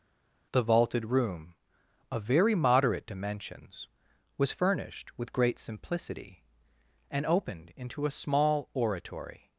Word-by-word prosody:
The 125 - +3
vaulted 115 +1 +3
room, 100 -10 -1 0.6
of 115 - -4
very 175 - +4
moderate 130 - +4
dimensions, 100 0 -8 0.5
was 140 -1 +2
furnished 190 +2 -2
with 120 0 -7
great 120 -1 +2
simplicity 110 - -6 0.7
and 140 +1 -1
opened 95 - -1
into 130 +4 -4
a 145 - -4
small 150 0 +2
oratory. 110 -9 -4
125 Hz, 115 wpm, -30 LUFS, 105-145 Hz, 0.7 s, very